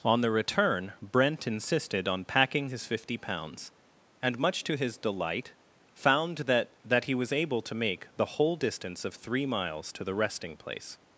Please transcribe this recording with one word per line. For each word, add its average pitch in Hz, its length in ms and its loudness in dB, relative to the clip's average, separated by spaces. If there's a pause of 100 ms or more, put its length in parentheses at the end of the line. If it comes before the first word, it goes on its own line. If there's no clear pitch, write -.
On 120 180 6
the 117 100 2
return 110 720 2
Brent 131 420 2
insisted 107 600 -2
on 92 180 -2
packing 135 440 4
his 127 160 -8
fifty 117 320 -4
pounds 80 560 -8 (500)
and 123 160 0
much 165 240 0
to 156 140 -2
his 127 200 0
delight 95 580 -2 (380)
found 151 460 2
that 123 320 2 (140)
that 120 200 4
he 135 100 0
was 123 180 0
able 143 300 0
to - 120 -10
make 110 320 -2 (100)
the 107 200 0
whole 156 180 4
distance 98 500 -4
of 95 100 -6
three 131 320 -2
miles 90 460 -4
to - 120 -10
the 95 100 -2
resting 98 420 -2
place. - 420 -12 (180)